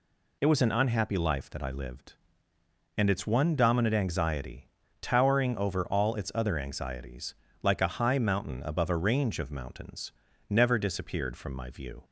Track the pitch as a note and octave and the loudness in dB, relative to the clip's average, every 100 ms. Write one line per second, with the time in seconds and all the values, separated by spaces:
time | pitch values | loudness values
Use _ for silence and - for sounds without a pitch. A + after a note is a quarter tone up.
0 | _ _ _ _ D3 D3+ A#2 A2+ C3 A2+ | _ _ _ _ 2 4 4 4 2 2
1 | A2 F#2+ E2 C#2+ - D2 C2+ C2+ C2+ B1 | 2 2 2 0 -4 -6 -4 -4 -6 -8
2 | - - _ _ _ _ _ _ _ - | -18 -20 _ _ _ _ _ _ _ 0
3 | G2+ F#2+ - A#2 D#3+ C#3+ A#2 B2 A#2 G#2+ | 2 2 2 2 2 4 4 4 2 2
4 | F#2+ F2 D#2+ D2+ B1+ A#1 - _ _ _ | 0 0 0 0 -4 -12 -18 _ _ _
5 | - B2 C3+ C#3 B2+ G2 G2+ F#2 F2 G2+ | -2 2 4 2 0 0 -2 0 0 2
6 | G#2 F#2 - A2 G#2+ D#2+ C#2 - C2+ B1+ | 2 0 -4 -2 0 0 -2 -6 -6 -6
7 | B1 B1 - - _ _ G2+ G2 F#2+ - | -10 -12 -14 -16 _ _ 0 2 0 2
8 | A#2+ C#3 A2 G2 - C2 D2 D#2 E2 E2+ | 0 2 2 0 -2 -6 -4 0 0 2
9 | F#2+ C3 B2+ - C#2 C#2 B1 - - - | 2 2 0 -2 -6 -6 -8 -12 -14 -12
10 | - _ _ _ _ G#2 A#2+ A#2+ G2 - | -14 _ _ _ _ 2 4 2 0 -4
11 | - E2+ B1+ B1 D2 C2 B1 C2 C2 A1+ | -6 -4 -4 -6 -8 -8 -8 -10 -12 -12
12 | - | -16